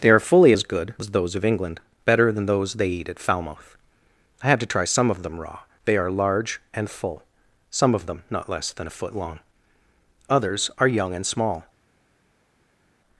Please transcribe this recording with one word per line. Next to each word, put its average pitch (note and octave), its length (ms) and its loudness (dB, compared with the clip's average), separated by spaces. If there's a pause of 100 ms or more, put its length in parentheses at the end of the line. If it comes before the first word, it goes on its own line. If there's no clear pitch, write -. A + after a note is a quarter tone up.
They A#2 80 6
are A2 100 10
fully F3 320 8
as F#2+ 120 4
good - 360 -6
as G2 120 -10
those F#2 240 -2
of F#2+ 100 -2
England, F#2 360 -2 (240)
better A2+ 280 4
than G#2 140 -4
those G2 280 -2
they G#2+ 120 -2
eat F2 220 -6
at F2 100 -12
Falmouth. F2 580 -6 (640)
I B2+ 60 -4
had C#3 140 2
to A2+ 60 -4
try F2+ 180 -2
some B2 260 0
of F2+ 120 -4
them E2 180 -10
raw. D#2 180 -12 (260)
They G#2+ 120 2
are F2+ 140 0
large G2 500 -2 (120)
and G#2+ 160 -4
full, - 360 -8 (440)
some B2+ 260 2
of F#2 120 -4
them D#2+ 240 -10
not F#2 180 -6
less E2 220 -6
than F2 160 -12
a D#2+ 60 -10
foot - 240 -10
long. E2 260 -8 (880)
Others G#2 400 0 (100)
are C3 80 4
young G2 280 0
and F2+ 100 -8
small. G#2 400 -4 (1600)